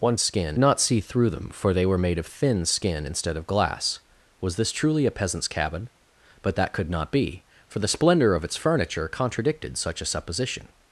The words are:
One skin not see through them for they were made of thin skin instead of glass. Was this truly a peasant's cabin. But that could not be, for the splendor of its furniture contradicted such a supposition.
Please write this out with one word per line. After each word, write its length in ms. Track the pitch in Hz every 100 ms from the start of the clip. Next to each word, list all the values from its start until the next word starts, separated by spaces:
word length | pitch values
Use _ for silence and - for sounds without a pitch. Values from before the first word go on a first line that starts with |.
One 160 | 120 117
skin 400 | - 104 82 85
not 240 | 139 -
see 180 | - 117
through 300 | - 123 117
them 180 | 71 -
for 200 | - 101
they 140 | 90 92
were 120 | 92
made 200 | 90 85
of 80 | 80
thin 400 | - 143 104 82
skin 400 | - 101 78 71
instead 320 | - 87 80
of 100 | 80
glass. 540 | 101 90 - - - _ _ _ _
Was 160 | 92 87
this 160 | 110
truly 320 | - 151 156 127
a 60 |
peasant's 360 | - 95 85 -
cabin. 400 | - 78 80 113 _ _ _ _ -
But 140 | 101 95
that 160 | 92
could 160 | - 82
not 240 | 85 80
be, 320 | 139 107 92 _ _ _
for 140 | 110
the 80 | 101
splendor 480 | - 160 175 117 85
of 80 |
its 140 | 85 -
furniture 500 | 160 160 87 - 78
contradicted 720 | - 127 - 120 151 - 65
such 240 | 85 85
a 40 | -
supposition. 600 | 82 - 85 127 - - _ _